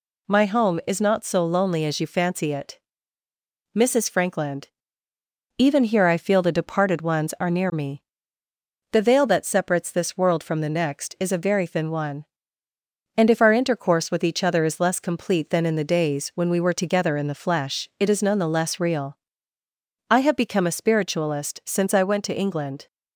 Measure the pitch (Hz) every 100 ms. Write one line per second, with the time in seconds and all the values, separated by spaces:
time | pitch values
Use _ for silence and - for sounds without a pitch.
0 | _ _ - 208 208 233 214 170 - 190
1 | 208 220 - 185 165 180 196 165 151 143
2 | 160 - 175 - 156 139 - - _ _
3 | _ _ _ _ _ _ _ 202 247 233
4 | - - 180 170 143 139 - _ _ _
5 | _ _ _ _ _ - 262 285 226 214
6 | 180 170 - 190 175 165 - - 196 170
7 | 160 160 156 - 180 175 185 160 139 143
8 | _ _ _ _ _ _ _ _ _ 220
9 | 214 262 269 175 - 196 - 175 - 180
10 | 170 - 185 165 - 156 151 156 160 139
11 | - - 185 180 196 202 175 170 160 160
12 | 151 143 151 _ _ _ _ _ _ _
13 | _ - 226 226 220 220 262 220 - 165
14 | - 170 170 - 180 170 160 - 180 185
15 | - 170 - 180 147 170 165 156 147 175
16 | 160 143 - - 175 175 175 170 165 185
17 | 175 147 143 143 - 165 139 - - _
18 | 202 208 202 208 165 160 160 - 170 156
19 | 139 - _ _ _ _ _ _ _ _
20 | _ 233 277 294 233 202 175 - - 220
21 | 180 170 151 147 147 - - - 196 202
22 | 190 208 202 165 196 165 143 139 - _
23 | _